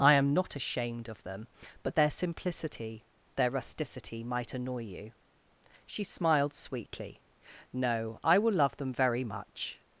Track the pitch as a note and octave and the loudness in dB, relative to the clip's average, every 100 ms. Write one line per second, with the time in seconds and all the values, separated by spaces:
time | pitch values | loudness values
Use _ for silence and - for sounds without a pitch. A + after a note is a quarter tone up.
0 | C#3 C#3+ C#3 D#3 F#3 C#3 - - A#2+ A#2 | 8 8 6 2 0 -6 -4 -4 -4 -6
1 | A2+ A2 F#2+ G2 A2 _ - - - D#3+ | -8 -10 -10 -10 -12 _ -20 -6 -2 2
2 | D3+ - F3 E3 F3+ - D#3 - A2+ A2 | 2 2 -2 -2 -4 -2 -4 -6 -8 -10
3 | _ _ _ - B2+ C3 - - B2 - | _ _ _ 0 0 2 -2 -2 -2 -2
4 | - A2+ A#2 B2 A#2+ B2+ B2+ B2+ A2+ E2+ | -4 -4 -2 -2 -2 -4 -4 -4 -6 -8
5 | G#2+ _ _ _ _ _ _ - - - | -10 _ _ _ _ _ _ -20 -10 -4
6 | G3+ - E3+ D3+ D3 - - B2 - - | -2 0 4 4 4 0 0 -2 -8 -10
7 | G2+ - _ _ - - - B2+ B2 A#2 | -10 -12 _ _ -20 -20 -8 -2 0 0
8 | A2+ A#2 D3+ F#3+ A3+ F#3+ C#3 - C3 B2+ | -2 -2 4 4 4 4 2 0 -6 2
9 | C3 A#2+ B2 G#2 - - - - _ _ | 2 2 -2 -6 -10 -8 -10 -10 _ _